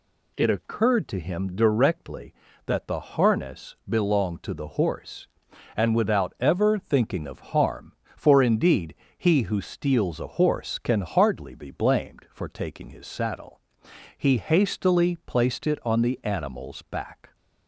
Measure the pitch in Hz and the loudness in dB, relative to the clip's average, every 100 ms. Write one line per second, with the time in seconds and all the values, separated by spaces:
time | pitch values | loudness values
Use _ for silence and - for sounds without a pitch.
0 | _ _ _ - 117 101 - - 233 240 | _ _ _ -2 0 0 -4 0 2 2
1 | 151 92 80 87 95 95 110 107 139 - | -2 -6 -4 -4 -4 2 2 4 2 0
2 | - 73 62 _ _ _ - 95 - 82 | -10 -12 -12 _ _ _ -6 -6 -4 -8
3 | - - 196 165 67 67 - - - 113 | -6 0 2 2 -4 -12 -18 -18 -2 0
4 | 101 104 92 82 - 80 76 - 160 - | 2 0 0 -4 -8 -8 -6 -2 -2 -2
5 | - - - _ _ - - - 113 113 | -12 -20 -20 _ _ -20 -12 -2 0 2
6 | 107 104 90 _ 127 180 208 214 _ 139 | 2 0 0 _ 0 2 0 0 _ 0
7 | 113 90 73 65 - 151 104 58 - _ | 0 -4 -6 -12 -4 0 0 -2 -14 _
8 | _ - 147 139 127 113 170 127 80 - | _ 0 6 6 6 4 4 2 0 -12
9 | _ _ 175 156 98 104 - - 143 127 | _ _ 2 2 2 -2 -4 -6 0 2
10 | 92 80 71 - 175 - - - - 110 | 0 -4 -8 0 0 0 -6 -6 -2 -2
11 | 87 - 214 113 69 64 71 - 117 131 | 0 2 2 0 -10 -12 -14 -2 0 0
12 | - - - - 85 - 82 76 73 69 | -2 -18 -20 -10 -10 -6 -8 -8 -16 -16
13 | - - 113 92 - - _ _ - - | -14 -6 -6 -6 -14 -20 _ _ -20 -20
14 | - _ 139 123 - 160 208 - 185 175 | -20 _ 0 0 2 2 2 0 0 2
15 | 175 175 - 123 123 - 156 151 120 113 | 0 -2 -2 0 0 0 -4 -2 0 0
16 | 120 131 - 95 69 64 67 - - 82 | 0 -2 -4 -4 -4 -8 -10 -12 -8 -8
17 | - - - _ _ _ | -8 -16 -20 _ _ _